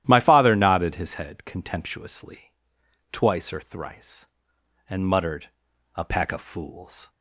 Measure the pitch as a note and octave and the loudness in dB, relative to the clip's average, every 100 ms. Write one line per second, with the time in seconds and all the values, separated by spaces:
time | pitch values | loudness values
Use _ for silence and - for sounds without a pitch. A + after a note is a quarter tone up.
0 | - B2 - D3 B2+ G#2 G2 F#2 F2 E2+ | 6 4 8 8 6 4 4 4 0 -4
1 | E2 - D2 - - - - E2+ E2 - | -10 -10 -12 -14 -12 -12 -8 -8 -8 -14
2 | - - - - _ _ _ _ _ _ | -14 -16 -18 -20 _ _ _ _ _ _
3 | _ - A2+ F2 - D#2+ - E2 D2 - | _ 0 2 2 -6 -12 -12 -14 -14 -14
4 | - - - _ _ _ _ _ _ F#2+ | -20 -20 -20 _ _ _ _ _ _ -4
5 | F#2+ F#2+ E2+ D2+ - _ _ _ _ - | 2 2 0 -8 -14 _ _ _ _ -10
6 | E2+ F2+ F2+ E2 - F2 C#2+ F2 F2+ - | -4 -2 -4 -6 -10 -12 -12 -14 -18 -20
7 | - _ | -20 _